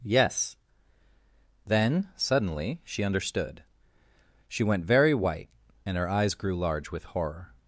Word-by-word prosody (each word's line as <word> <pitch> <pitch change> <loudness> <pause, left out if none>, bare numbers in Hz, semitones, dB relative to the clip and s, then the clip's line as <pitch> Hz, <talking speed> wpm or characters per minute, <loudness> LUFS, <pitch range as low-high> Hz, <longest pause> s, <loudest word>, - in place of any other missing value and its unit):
"Yes." 125 +4 +3 1.1
Then, 115 - +2
suddenly, 120 - 0
she 105 - -4
understood. 95 -2 -2 0.8
She - - -2
went 105 -6 +1
very 140 - +7
white 135 - -1 0.4
and 95 - -3
her 90 0 -1
eyes 100 -1 +2
grew 95 -1 -3
large 80 -4 -3
with - - -7
horror. 85 +1 -6
100 Hz, 125 wpm, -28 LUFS, 90-120 Hz, 1.1 s, very